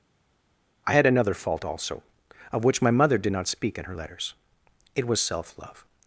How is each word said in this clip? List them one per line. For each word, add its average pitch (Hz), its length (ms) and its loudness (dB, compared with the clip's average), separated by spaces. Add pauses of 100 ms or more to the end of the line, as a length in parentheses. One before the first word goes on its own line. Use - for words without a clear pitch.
(880)
I - 60 0
had 143 140 6
another 120 280 4
fault 85 300 -6
also, - 380 -8 (500)
of 113 120 -2
which 131 180 4
my 117 80 4
Mother 135 260 4
did 98 160 0
not 95 180 -2
speak - 300 -4
in 85 80 -10
her 95 100 -12
letters: 85 400 -12 (640)
it 123 100 -2
was 117 140 0
self - 400 -6
love. - 300 -20 (180)